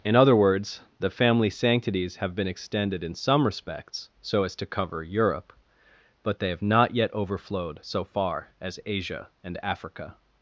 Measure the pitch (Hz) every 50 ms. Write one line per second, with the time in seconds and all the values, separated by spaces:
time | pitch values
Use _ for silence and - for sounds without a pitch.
0 | _ 104 110 123 135 135 123 107 101 98 95 98 104 - - - - _ _ _
1 | 95 95 - - 123 120 117 117 110 104 - - - 120 120 120 - 117 95 92
2 | 90 87 - - 104 92 90 101 98 92 90 - - - - 107 101 101 95 85
3 | 85 82 87 - - - 135 147 143 107 - - _ 87 80 71 - - - -
4 | - _ _ _ - - - 104 95 90 - - 95 - - - 95 82 85 82
5 | 80 82 95 107 113 101 73 71 - - _ _ _ _ _ _ _ _ _ _
6 | _ _ _ _ _ 107 104 _ 104 92 87 85 104 104 107 117 123 - - 120
7 | 113 - - 107 101 90 101 92 - - 101 92 87 80 78 - - - - 98
8 | 87 _ _ 104 95 92 80 73 - - _ _ - 92 90 - - 104 104 98
9 | 87 - 85 64 52 - _ _ - 90 87 - - 98 87 - - 82 _ -
10 | 78 73 - _ _ _ _ _